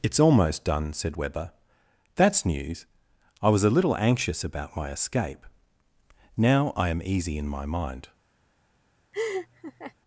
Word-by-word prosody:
"It's -, -, +1 dB
almost 115 Hz, -, +5 dB
done," 75 Hz, 0 st, -2 dB
said 75 Hz, -, -5 dB
Weber. -, -, -6 dB, 0.6 s
"That's 200 Hz, -, +5 dB
news! 85 Hz, -1 st, -4 dB, 0.6 s
I 105 Hz, -, +5 dB
was 105 Hz, -1 st, +4 dB
a 105 Hz, -, +5 dB
little 180 Hz, -1 st, +3 dB
anxious 120 Hz, +3 st, +1 dB
about -, -, -9 dB
my 75 Hz, -2 st, -6 dB
escape. -, -, -3 dB, 0.9 s
Now 135 Hz, +5 st, +4 dB
I 90 Hz, -1 st, +1 dB
am 85 Hz, +1 st, -3 dB
easy 90 Hz, -5 st, -3 dB
in 75 Hz, 0 st, -5 dB
my 70 Hz, 0 st, -7 dB
mind. 75 Hz, -5 st, -6 dB
85 Hz, 130 wpm, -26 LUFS, 75-120 Hz, 0.9 s, almost